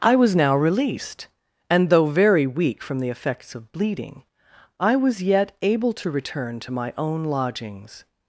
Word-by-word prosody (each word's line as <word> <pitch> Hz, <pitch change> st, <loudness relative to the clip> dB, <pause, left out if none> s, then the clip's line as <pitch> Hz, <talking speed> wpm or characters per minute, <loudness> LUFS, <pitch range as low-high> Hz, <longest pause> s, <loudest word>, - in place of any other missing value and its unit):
I 230 Hz, +3 st, +6 dB
was 240 Hz, -7 st, +4 dB
now 140 Hz, -5 st, +4 dB
released, 170 Hz, -, -1 dB, 0.4 s
and 175 Hz, 0 st, +4 dB
though 165 Hz, -3 st, +6 dB
very 170 Hz, -2 st, +4 dB
weak 165 Hz, +6 st, -2 dB
from 135 Hz, -3 st, -6 dB
the 125 Hz, -1 st, -3 dB
effects 125 Hz, +1 st, -7 dB
of 115 Hz, -2 st, -16 dB
bleeding, 205 Hz, +3 st, -5 dB, 0.6 s
I -, -, +3 dB
was 260 Hz, -7 st, +1 dB
yet 195 Hz, +1 st, +1 dB
able 230 Hz, +4 st, +1 dB
to 190 Hz, -4 st, -6 dB
return 130 Hz, -5 st, -6 dB
to 130 Hz, -, -11 dB
my 120 Hz, -1 st, -5 dB
own 155 Hz, +1 st, -3 dB
lodgings. 115 Hz, -7 st, -6 dB
160 Hz, 165 wpm, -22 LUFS, 130-200 Hz, 0.6 s, I